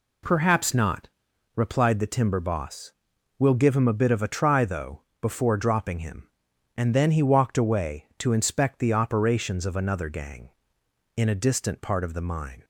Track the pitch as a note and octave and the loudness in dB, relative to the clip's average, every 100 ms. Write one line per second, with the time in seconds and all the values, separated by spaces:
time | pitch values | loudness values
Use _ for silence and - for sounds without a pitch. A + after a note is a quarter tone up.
0 | _ _ - E3+ F3 E3+ - B2+ G#2 D#2 | _ _ -2 2 4 2 2 2 0 -2
1 | - _ _ _ _ - A2 - A#2+ G#2+ | -10 _ _ _ _ -4 -2 2 2 2
2 | G#2+ - A2 F#2 F2 D#2+ C2+ - - _ | -2 0 0 0 -2 -4 -6 -14 -20 _
3 | _ _ _ _ C3+ B2 C#3+ C3+ B2 A2 | _ _ _ _ 2 4 4 4 2 2
4 | B2 A2+ G#2+ - D3+ C#3+ A2 E2 C2 C#2+ | 2 2 -2 -2 2 2 0 -4 -8 -14
5 | _ _ A2+ - A#2+ G#2+ A2+ A2 G2+ E2+ | _ _ -6 -2 0 0 0 -2 -4 -8
6 | E2 - - _ _ _ _ - A#2+ B2 | -8 -14 -20 _ _ _ _ -2 0 2
7 | D#3 D#3 C#3 C3+ B2+ C3+ A2+ A2 D#2+ D2 | 4 4 4 4 4 0 2 0 -2 -8
8 | _ _ B2+ A2 - - C3+ _ A#2 G#2+ | _ _ 0 0 0 0 -2 _ 0 0
9 | A2+ G#2+ A2 A#2 - F#2 F#2 F#2 F#2+ F#2+ | 0 0 2 0 -2 -4 -4 -2 -2 -2
10 | D#2 D2+ C#2+ B1+ B1 _ _ _ _ _ | -4 -8 -10 -14 -20 _ _ _ _ _
11 | _ - A2 G2 B2 B2+ - E2 - F#2+ | _ -2 0 2 0 0 -4 -6 -4 -2
12 | F2 E2+ F2 E2 C#2+ B1 | -2 -4 -6 -6 -8 -12